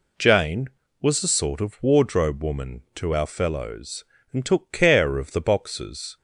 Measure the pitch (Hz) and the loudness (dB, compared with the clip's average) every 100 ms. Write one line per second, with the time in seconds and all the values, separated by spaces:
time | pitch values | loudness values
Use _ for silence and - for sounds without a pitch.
0 | _ _ 117 104 78 92 135 _ _ _ | _ _ 4 4 2 -4 -6 _ _ _
1 | 139 147 175 - 73 71 104 _ 123 147 | 0 0 -2 -2 -2 -4 -6 _ 4 4
2 | 131 92 78 71 78 71 65 62 _ - | 4 2 0 -2 -4 -4 -8 -12 _ -8
3 | 87 78 76 - 87 76 57 55 - - | -2 -2 -2 -2 -2 -2 -8 -12 -12 -16
4 | _ _ _ 131 131 185 _ - 175 131 | _ _ _ -6 0 -2 _ 2 4 6
5 | 76 69 67 - 95 101 - - 52 - | 4 -2 -4 -2 0 0 -2 -12 -12 -12
6 | - - | -16 -16